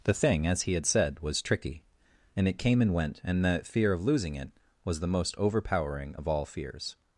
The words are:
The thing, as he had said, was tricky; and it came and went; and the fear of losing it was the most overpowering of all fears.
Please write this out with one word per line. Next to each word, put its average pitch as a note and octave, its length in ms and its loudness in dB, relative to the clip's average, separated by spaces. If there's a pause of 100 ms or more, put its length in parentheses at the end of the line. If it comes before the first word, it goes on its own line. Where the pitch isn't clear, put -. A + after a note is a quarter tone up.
The G#2 100 2
thing, E2+ 340 2
as F2+ 160 0
he F#2 100 0
had E2 120 0
said, D2+ 340 2
was D2+ 220 -4
tricky; - 420 -2 (520)
and F#2+ 120 2
it F#2 100 0
came B2 240 2
and G#2 120 4
went; D#2+ 300 0
and F2+ 220 2
the F2+ 180 2
fear G#2+ 300 2
of F2 100 -2
losing G#2 320 0
it C2+ 160 -8 (320)
was E2 160 -2
the F2 80 -2
most F2+ 300 0
overpowering D#2+ 800 0
of D2 140 -8
all D2+ 180 0
fears. - 500 -10 (220)